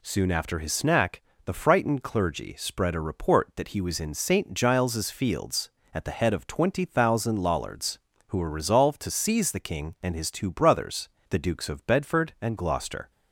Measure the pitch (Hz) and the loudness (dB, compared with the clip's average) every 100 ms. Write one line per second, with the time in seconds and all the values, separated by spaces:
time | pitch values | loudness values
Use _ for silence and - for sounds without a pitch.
0 | - 104 92 85 - 85 78 - 143 165 | -2 0 2 2 0 -4 -4 0 2 4
1 | 92 - _ _ - 92 - 185 - 139 | 2 -4 _ _ -10 0 4 4 4 -2
2 | - 113 90 73 50 - - - 90 82 | -2 0 0 -2 -12 -10 -10 -2 0 0
3 | 78 - - 139 - - - 101 87 82 | -4 -4 4 4 4 -8 -6 -4 -4 -4
4 | 78 71 - 190 - 92 123 127 127 113 | -6 -6 0 0 0 0 2 2 2 -2
5 | 98 - 131 78 - - - _ _ - | -4 -2 0 0 -2 -6 -6 _ _ -8
6 | - - 113 101 - - 180 185 180 - | -8 0 0 0 -4 0 0 0 -2 2
7 | 117 113 117 107 90 80 52 50 - - | 4 2 0 0 2 0 -2 -6 -8 -8
8 | _ _ _ 92 82 76 76 117 143 147 | _ _ _ -2 -2 -4 4 6 4 0
9 | - - - 226 185 95 - 80 76 - | -6 -2 0 0 0 -4 -6 -6 -6 -6
10 | 92 80 78 - 95 - 160 95 - - | -6 -4 -6 -4 -6 4 4 4 0 -10
11 | - _ _ 87 82 80 - 71 - 127 | -12 _ _ -2 0 -2 -4 -6 2 2
12 | 147 165 160 - 117 107 87 - - - | 2 -2 -2 -4 -6 -2 -2 -2 -4 -10
13 | - _ _ | -12 _ _